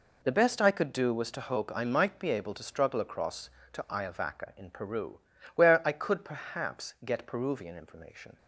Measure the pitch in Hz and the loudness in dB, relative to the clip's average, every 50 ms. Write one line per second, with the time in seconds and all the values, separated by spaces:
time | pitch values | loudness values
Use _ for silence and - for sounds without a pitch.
0 | _ _ _ _ _ 135 127 190 233 247 - - 214 202 196 196 180 139 127 127 | _ _ _ _ _ 2 4 6 4 4 4 6 6 6 6 6 -2 0 2 2
1 | 127 123 117 113 117 - - 135 - - 127 107 104 - 85 101 120 120 127 147 | 2 2 2 0 -2 -4 -6 -10 -6 -2 -2 -2 -2 -2 -4 -4 -2 0 2 2
2 | 185 208 - - - 165 120 104 95 104 98 - 110 - - - 139 131 127 117 | 2 2 0 -6 -2 -2 -2 -2 -2 -6 -10 -8 -12 -8 0 2 2 2 2 -2
3 | 98 - - - 82 82 - - - - - - - - - - - - 101 101 | -2 -2 -4 -4 -4 -4 -4 -8 -14 -16 -20 -20 -20 -14 -12 -12 -8 -6 -4 -4
4 | 98 92 85 - 90 73 - - - - - - 95 90 - - 104 98 113 113 | -4 -6 -4 -4 -6 -6 -4 -8 -14 -14 -12 -16 -16 -16 -10 -10 -8 -6 -4 -4
5 | 95 65 - - _ _ _ _ - - _ - 170 165 165 165 165 156 147 - | -4 -6 -10 -16 _ _ _ _ -20 -8 _ 8 8 8 8 8 4 -2 -4 -4
6 | - - 202 196 - - 151 - - - - 175 151 82 - - - - - _ | -2 -2 -2 -2 -2 -12 -12 -12 -12 -10 -6 -6 -6 -6 -6 -8 -12 -14 -14 _
7 | - 120 120 113 - - - 120 123 139 143 117 95 85 87 85 78 - - 82 | -4 -4 -4 -4 -4 -8 -6 -4 -2 -2 -2 -4 -6 -12 -12 -12 -14 -16 -18 -18
8 | 80 78 78 - - - - _ _ | -18 -18 -18 -18 -18 -18 -20 _ _